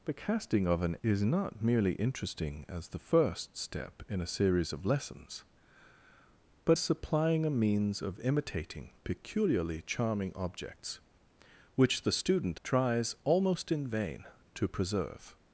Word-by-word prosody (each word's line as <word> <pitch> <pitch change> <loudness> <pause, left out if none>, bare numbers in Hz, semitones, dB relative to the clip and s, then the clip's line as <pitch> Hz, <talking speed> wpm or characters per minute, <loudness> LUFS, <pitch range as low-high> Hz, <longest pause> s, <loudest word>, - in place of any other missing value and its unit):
The 155 - -2
casting 205 - 0
of 85 0 +2
an 85 -1 -1
is 105 -3 +2
not 150 - 0
merely 115 -5 +4
interesting 80 - -3
as 85 -3 -9
the - - -8
first - - +2
step - - -7
in 95 - -2
a 85 0 -3
series 90 -4 +3
of - - -8
lessons, - - -3 1.2
but 165 +1 +6
supplying 160 -1 +2
a 155 - +2
means 105 -5 +2
of 95 0 -6
imitating 130 - -3
peculiarly 85 - -1
charming 105 -4 -1
objects, 90 -2 -7 0.7
which 130 -1 +5
the - - +1
student 175 - +1
tries 120 -3 +2
almost 180 +3 +3
in 145 -4 0
vain 110 -3 -4 0.3
to - - 0
preserve. 95 -2 -3
110 Hz, 135 wpm, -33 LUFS, 90-155 Hz, 1.2 s, but